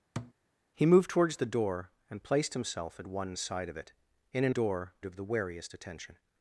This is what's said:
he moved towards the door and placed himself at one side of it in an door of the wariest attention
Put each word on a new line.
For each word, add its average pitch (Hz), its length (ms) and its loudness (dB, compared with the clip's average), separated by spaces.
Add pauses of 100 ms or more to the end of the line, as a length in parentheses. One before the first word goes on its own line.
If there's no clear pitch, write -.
(760)
he 151 100 4
moved 180 240 8
towards 170 260 4
the 127 100 0
door 101 460 -2 (180)
and 104 140 -10
placed 147 300 0
himself 87 440 -6
at 95 80 -12
one 95 300 -6
side 92 320 -6
of 78 80 -10
it 80 160 -12 (400)
in 131 120 0
an 131 100 2
door 101 540 -2
of 92 120 -10
the 98 80 -8
wariest 98 500 -4
attention - 440 -14 (240)